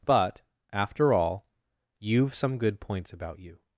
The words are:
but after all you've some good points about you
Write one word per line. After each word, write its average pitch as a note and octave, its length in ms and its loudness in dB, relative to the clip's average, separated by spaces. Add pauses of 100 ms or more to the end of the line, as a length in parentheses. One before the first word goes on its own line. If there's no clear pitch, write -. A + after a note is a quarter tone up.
but G2+ 360 2 (300)
after A2+ 400 0
all F2 340 0 (520)
you've A#2+ 360 0
some C3 240 -2
good G#2+ 220 0
points F#2+ 320 -8
about E2 280 -12
you E2+ 200 -20 (180)